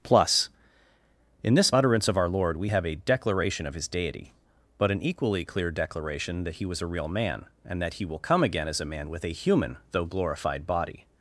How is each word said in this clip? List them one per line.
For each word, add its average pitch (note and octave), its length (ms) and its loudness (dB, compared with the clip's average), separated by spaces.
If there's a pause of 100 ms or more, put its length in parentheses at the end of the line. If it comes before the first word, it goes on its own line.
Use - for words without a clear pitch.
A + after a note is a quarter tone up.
"Plus - 460 6 (920)
In A2 100 4
this F#3+ 200 6
utterance B2+ 340 4
of F#2+ 100 2
our F2+ 120 2
Lord F2+ 280 0
we G2 120 -4
have G2+ 180 0
a D#2+ 120 -2
declaration F#2+ 680 0
of C#2+ 80 -6
His D#2+ 160 -8
Deity, - 460 -6 (420)
but G2+ 140 2
an G2 100 0
equally A2+ 420 0
clear F2 280 -2
declaration D#2+ 760 -4
that E2 120 -6
He G2 100 -4
was F2+ 160 -4
a F2 40 -4
real E2+ 220 -4
man, F2+ 380 -4 (180)
and F2+ 160 -6
that E2+ 140 -2
He G#2 100 -6
will D#2 140 -6
come F3 240 2
again E2 260 0
as D#2 120 -4
a D2+ 100 -4
man D2+ 180 -8
with E2 160 -8
a E2 80 -4
human, F#2 460 0 (140)
though F2 120 0
glorified D#2+ 640 -4
body. E2+ 400 -4 (140)